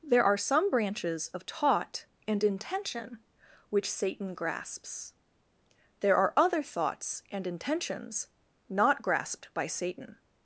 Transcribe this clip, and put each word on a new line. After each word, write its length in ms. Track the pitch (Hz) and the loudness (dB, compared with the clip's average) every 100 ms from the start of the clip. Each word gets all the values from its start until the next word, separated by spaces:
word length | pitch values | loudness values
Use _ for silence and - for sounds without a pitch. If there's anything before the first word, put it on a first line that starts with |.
There 200 | 311 247 | 4 4
are 140 | 202 202 | 6 2
some 320 | - 294 392 | 2 2 4
branches 580 | 254 208 208 175 165 - | 2 0 -2 -4 -4 -6
of 160 | 180 | -8
taught 600 | - - 294 190 175 - - _ - | -10 0 4 4 0 -12 -14 _ -2
and 160 | 208 | 2
intention 760 | 208 190 - 381 392 - - 233 _ _ _ - _ | 2 0 -4 -6 -6 -10 -12 -16 _ _ _ -20 _
which 200 | 202 196 | 0 0
Satan 440 | - 196 - 190 | -2 -2 -2 -8
grasps; 800 | 180 165 - - - - - - _ _ _ _ _ _ _ _ _ | -4 -4 -4 -8 -12 -12 -12 -14 _ _ _ _ _ _ _ _ _
there 160 | 202 | 4
are 180 | 185 190 | 6 6
other 280 | - 349 - | 4 4 2
thoughts 600 | - - 156 - - - _ | -2 -2 -2 -2 -10 -10 _
and 160 | 196 | -6
intentions 800 | 180 175 - 330 - - - 220 - _ _ _ _ | -6 -6 -2 -2 -2 -6 -6 -8 -8 _ _ _ _
not 340 | 196 233 285 | 2 4 2
grasped 520 | - 160 - - - | 0 -2 -2 -10 -8
by 140 | - 151 | -6 -4
Satan. 500 | - 180 175 - - _ _ | -4 -6 -6 -16 -18 _ _